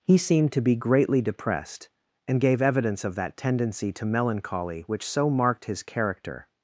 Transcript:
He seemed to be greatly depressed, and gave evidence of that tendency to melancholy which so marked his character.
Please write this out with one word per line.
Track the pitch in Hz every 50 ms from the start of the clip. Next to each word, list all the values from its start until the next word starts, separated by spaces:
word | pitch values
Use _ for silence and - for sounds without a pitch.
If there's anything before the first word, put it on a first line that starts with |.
| _
He | - 185
seemed | 180 - - 170 156 156 143
to | - 139
be | 117 127 120
greatly | 117 120 117 127 135 139 - 139 131
depressed, | 113 107 101 - - 117 92 76 73 - - - - _ _ _ _ _ _ _ _
and | - 131 127
gave | 131 131 131 117
evidence | 131 139 127 131 117 110 101 - -
of | 101 87
that | 98 90 82 _
tendency | - - 131 127 123 120 113 104 - 107 101 95
to | - 110
melancholy | 107 110 117 120 120 110 101 - - 101 90 87 87 82 82 82
which | - 107 101 -
so | - - 143 143 147
marked | 139 127 123 123 120 _ -
his | - 101 - -
character. | - - 123 110 101 92 _ - 85 65 64 - _ _ _